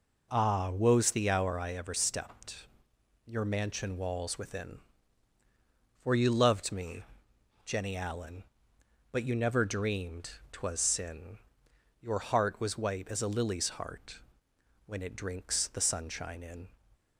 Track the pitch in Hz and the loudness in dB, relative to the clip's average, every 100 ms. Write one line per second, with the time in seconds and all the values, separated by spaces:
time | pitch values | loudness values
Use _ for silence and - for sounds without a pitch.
0 | _ _ _ 117 110 98 92 92 117 120 | _ _ _ 2 4 2 0 4 6 6
1 | 113 113 104 95 92 87 87 90 87 85 | 6 2 2 4 2 -2 -4 -6 -6 -2
2 | - - - - - - - _ _ _ | 2 0 -2 -12 -14 -14 -18 _ _ _
3 | _ _ - 113 104 101 104 - 101 92 | _ _ -6 0 2 2 0 -2 -4 -2
4 | 92 90 87 - 95 95 87 - _ _ | -2 -2 -2 -6 -6 -8 -8 -14 _ _
5 | _ _ _ _ _ _ _ _ _ _ | _ _ _ _ _ _ _ _ _ _
6 | 127 123 123 117 120 104 - 95 85 90 | 2 4 6 8 6 6 -2 -6 -6 -10
7 | - - _ _ _ _ - 107 98 92 | -14 -20 _ _ _ _ -4 -2 -2 -4
8 | 90 82 82 90 - _ _ _ _ _ | -4 -6 -10 -14 -16 _ _ _ _ _
9 | _ 127 120 117 117 120 104 101 107 101 | _ -4 0 2 4 4 2 2 0 0
10 | 87 82 - - - - 95 85 - - | -4 -10 -12 -16 -18 -6 -4 0 0 0
11 | 85 80 87 107 _ _ _ _ _ _ | -4 -10 -14 -18 _ _ _ _ _ _
12 | 117 104 - 120 104 - 110 - 107 95 | -2 -2 4 4 4 0 -4 -2 -2 -2
13 | 95 104 107 107 113 90 - - 50 - | -6 -4 0 0 0 0 -4 -4 -10 -10
14 | - - - _ _ _ _ _ - 101 | -16 -20 -20 _ _ _ _ _ -10 -8
15 | 92 113 95 92 - - - - - 87 | -6 -6 -6 -6 -4 -2 -2 0 0 0
16 | 82 - 85 85 85 85 90 - _ _ | -6 -8 -8 -10 -12 -14 -16 -20 _ _
17 | _ | _